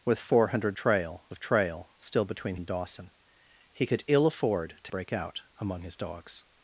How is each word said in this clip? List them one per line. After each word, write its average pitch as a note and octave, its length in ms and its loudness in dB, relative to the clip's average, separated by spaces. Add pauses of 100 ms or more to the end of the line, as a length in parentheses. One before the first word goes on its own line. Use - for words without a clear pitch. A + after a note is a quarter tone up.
With A#2 160 2
four A#2 280 6
hundred G#2 300 -2
trail F2+ 580 0
of - 80 -14
trail F2 580 0
still - 280 0
between F#2+ 320 -6
and F2 120 -8
Dawson, F2+ 440 -6 (640)
he C3 140 0
could - 200 0
ill D3 200 6
afford G2+ 560 0
to - 100 -10
break F#2 260 -6
out A2 300 -6 (180)
among F#2 220 -4
his F2 140 -8
dogs. - 480 -10 (200)